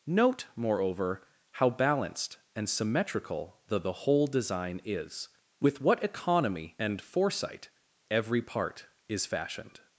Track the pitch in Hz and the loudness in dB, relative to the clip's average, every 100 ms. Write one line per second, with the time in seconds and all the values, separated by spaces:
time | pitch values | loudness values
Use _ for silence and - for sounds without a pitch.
0 | - 185 247 - - - 117 101 95 90 | 2 4 4 2 -10 -2 2 2 2 0
1 | 92 95 - _ _ - 127 120 135 143 | -2 -2 -8 _ _ 2 2 4 2 2
2 | 87 - - - _ 113 104 - 110 131 | -2 -6 -8 -10 _ -6 -4 -2 0 0
3 | 202 110 - 78 76 _ _ 104 90 90 | 0 -4 -4 -6 -6 _ _ -2 -2 -2
4 | - 143 147 131 107 92 90 90 107 95 | 2 4 4 0 -2 -4 -4 -6 -4 -4
5 | 78 - - _ _ _ 139 139 143 233 | -6 -12 -14 _ _ _ 0 4 2 2
6 | 208 - - 175 120 87 80 - 110 101 | 0 -4 0 2 2 -2 -8 -4 -2 -2
7 | - 175 196 - - - - _ _ _ | -2 0 0 0 -6 -10 -18 _ _ _
8 | _ 110 110 120 117 113 85 - - _ | _ 0 2 0 0 -2 -2 -6 -20 _
9 | - 104 - 87 82 - - - _ | -6 -4 -2 -4 -4 -10 -12 -20 _